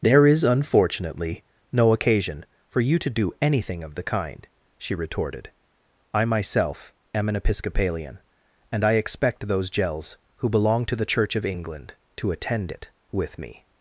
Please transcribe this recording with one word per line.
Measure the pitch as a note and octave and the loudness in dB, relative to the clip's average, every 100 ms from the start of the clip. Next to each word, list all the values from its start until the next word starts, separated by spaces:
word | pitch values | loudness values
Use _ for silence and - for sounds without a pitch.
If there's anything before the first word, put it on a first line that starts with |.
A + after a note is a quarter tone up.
"There | A2 C#3 | 6 8
is | D3 D#3 | 8 6
unfortunately! | B2+ B2+ C#3+ G#2+ F2+ - E2+ D2 E2 E2 _ _ _ | 4 2 4 2 2 -2 -6 -6 -6 -6 _ _ _
no | B2 A2+ | 2 4
occasion, | A2+ - A2 F#2 D2+ - _ _ | 4 2 2 0 -8 -14 _ _
for | C3 | -2
you | A#2+ E3 | 0 0
to | D3 | 0
do | A2+ F#2+ - | 0 -2 0
anything | D3+ C#3 - F2 | 0 0 -2 -8
of | D#2 | -8
the | D2+ | -10
kind," | - G#2 D#2+ - - _ _ _ | -4 -4 -4 -12 -20 _ _ _
she | - | -6
retorted. | E2+ E2 - D2+ C2 - _ _ _ _ _ _ | -4 -4 -4 -4 -6 -16 _ _ _ _ _ _
"I | G#2+ | -2
myself, | A#2 A2 G2 A#2 E2 - - _ _ | 0 0 0 0 0 -4 -16 _ _
am | G#2+ G#2 | -2 -2
an | |
Episcopalian, | G#2 - G#2 G2 - F#2 E2 D2 - _ _ _ _ _ | 0 0 0 0 0 0 -2 -8 -16 _ _ _ _ _
and | A2 | 0
I | G#2+ | 2
expect | A2 - - C3 - G#2 | 2 0 0 0 -2 -2
those | F#2+ F#2 | -2 0
gels, | - F2+ D#2 D#2 - _ _ | 0 -2 -2 -10 -18 _ _
who | A#2+ | 0
belong | G#2+ G#2+ A#2 | 2 2 0
to | A#2+ | 0
the | A2+ | -2
Church | A2 - G#2+ A2 | 0 0 0 0
of | |
England, | G2+ F2+ E2 D2+ B1 - _ - | -2 -6 -8 -12 -14 -20 _ -4
to | G#2 | -4
attend | E2 - A2+ F2 | -2 -2 -4 -4
it, | - - _ _ | -8 -14 _ _
with | G2 D#2+ - | -4 -4 -8
me." | B1+ - _ _ | -14 -16 _ _